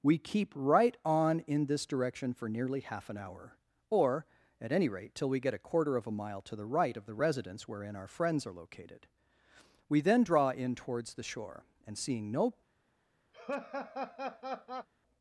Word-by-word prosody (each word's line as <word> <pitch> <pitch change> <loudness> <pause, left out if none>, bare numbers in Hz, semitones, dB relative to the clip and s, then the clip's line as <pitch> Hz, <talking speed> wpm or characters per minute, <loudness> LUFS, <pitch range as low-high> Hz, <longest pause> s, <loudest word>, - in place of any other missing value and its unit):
We 150 +4 +7
keep 205 +6 -1
right 190 - +6
on 160 +1 +4
in 145 -1 0
this 145 0 0
direction 125 -2 -2
for 120 -2 -7
nearly 130 +5 -2
half 110 -6 -9
an 105 - -7
hour, 95 -2 -13 0.3
or, - - +4 0.3
at - - -8
any - - +4
rate, - - -10
till 140 - -1
we 135 0 +1
get 130 0 0
a - - -7
quarter 160 -5 +1
of 120 - -2
a - - -5
mile 105 -2 -6
to 110 - -11
the 105 -1 -9
right 125 0 +2
of 110 - -12
the 110 - -11
residence 110 - -1
wherein 105 -1 -9
our 95 -1 -11
friends 165 - 0
are - - -9
located. 85 -2 -17 0.8
We 150 0 +5
then 225 +8 +7
draw 150 - +5
in 125 -1 -2
towards 120 -1 -6
the - - -10
shore, - - -9 0.2
and 105 -1 -11
seeing 110 -4 -3
no 220 - +2
130 Hz, 180 wpm, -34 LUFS, 110-150 Hz, 0.8 s, We